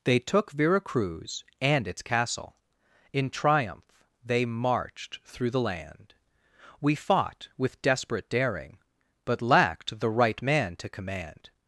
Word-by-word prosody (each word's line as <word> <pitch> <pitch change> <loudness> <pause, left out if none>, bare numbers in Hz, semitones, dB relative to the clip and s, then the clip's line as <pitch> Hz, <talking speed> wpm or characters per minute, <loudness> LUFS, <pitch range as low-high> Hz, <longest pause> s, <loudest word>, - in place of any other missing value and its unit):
"They 125 -2 +5
took 200 - +1
Vera 160 +7 +3
Cruz 95 - -4 0.2
and 140 -2 +3
its 90 - -7
castle; 120 0 -2 0.6
In 135 -1 0
triumph 145 - +1 0.4
they 120 0 +2
marched 120 +1 -3
through 120 -1 -4
the 130 - +1
land; 90 -10 -7 0.7
We 145 +1 +3
fought 150 - 0
with 130 -1 -3
desperate 130 -2 0
daring, 120 -6 -1 0.5
But - - -2
lacked 110 - +4
the 115 - 0
right 115 -1 +3
man 130 - +1
to - - -10
command. 95 -5 -10
125 Hz, 135 wpm, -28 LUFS, 110-135 Hz, 0.7 s, They